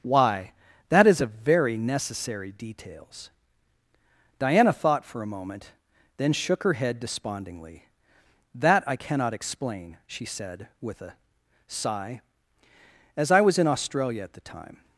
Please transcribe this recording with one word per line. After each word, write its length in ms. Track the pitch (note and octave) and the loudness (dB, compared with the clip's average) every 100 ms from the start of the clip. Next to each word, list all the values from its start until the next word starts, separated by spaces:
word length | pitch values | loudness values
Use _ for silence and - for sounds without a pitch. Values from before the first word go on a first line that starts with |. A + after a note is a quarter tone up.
"Why? 520 | B2 C3+ B2 G2 F#2 _ _ _ _ | 4 4 4 0 -8 _ _ _ _
That 180 | F3 G#3+ | 6 8
is 140 | D#3+ | 6
a 40 | |
very 520 | B2 A2 A2+ E3+ C3 A2 | 0 -2 2 2 2 -2
necessary 720 | A#2 C#3 - A#2 - G#2+ G2 | -2 -4 -6 -8 -8 -8 -10
details." 800 | G2+ A2+ A2 F#2 D#2 - - - _ _ _ _ _ _ _ _ _ _ _ | -12 -14 -14 -16 -18 -20 -20 -20 _ _ _ _ _ _ _ _ _ _ _
Diana 340 | C3+ F3+ A#3+ | 2 6 4
thought 320 | - D#3+ C#3+ | 4 0 0
for 160 | - A#2+ | -4 -10
a 60 | G#2+ | -10
moment, 440 | G2+ F#2+ G2+ - _ _ _ _ - | -10 -10 -12 -16 _ _ _ _ -4
then 160 | C#3+ | -2
shook 300 | D3+ - F3+ | 0 0 0
her 100 | G3+ | 0
head 260 | C3+ B2+ A#2 | -2 -4 -6
despondingly. 880 | A#2 - A2+ G2+ F#2+ F2 E2 E2 _ _ _ _ _ _ _ | -8 -8 -8 -10 -12 -16 -18 -20 _ _ _ _ _ _ _
"That 300 | B2 D#3 F#3+ C#3+ | 0 4 4 2
I 80 | |
cannot 400 | C3 - C#3+ A#2+ | -8 -4 -2 -2
explain," 640 | G#2+ - - B2+ G2+ E2+ E2 _ | -4 -10 -8 -8 -8 -12 -18 _
she 180 | - | -12
said, 420 | A2 - G2 F2+ - _ | -12 -10 -10 -12 -18 _
with 200 | A2+ G2 | -12 -10
a 140 | F2+ - _ _ _ _ _ | -16 -18 _ _ _ _ _
sigh, 540 | - A#2+ G#2 G2 B2+ _ _ _ _ _ _ _ _ _ | -6 -4 -4 -8 -12 _ _ _ _ _ _ _ _ _
"as 160 | - D3 | -4 4
I 100 | F#3 | 6
was 180 | G#3 F3+ | 6 4
in 80 | D#3+ | 2
Australia 560 | C#3+ - C#3+ C3 A2+ | 2 -4 -4 -4 -6
at 100 | F#2+ | -10
the 80 | - | -16
time. 400 | - E2 E2+ - _ | -18 -16 -16 -20 _